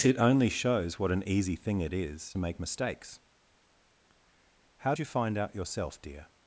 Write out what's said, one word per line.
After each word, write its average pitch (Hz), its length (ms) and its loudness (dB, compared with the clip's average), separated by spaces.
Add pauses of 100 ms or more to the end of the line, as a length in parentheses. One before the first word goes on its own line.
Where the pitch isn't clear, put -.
It 127 140 6
only 120 320 6
shows 107 480 0
what 95 140 0
an 92 160 2
easy 95 280 2
thing 101 260 -2
it 80 120 -2
is 78 440 -6
make 87 240 -4
mistakes. - 600 -8 (1600)
How 135 200 0
you 156 60 -2
find 113 320 -2
out 104 180 -2
yourself, 92 460 -6
dear?" 73 280 -16 (180)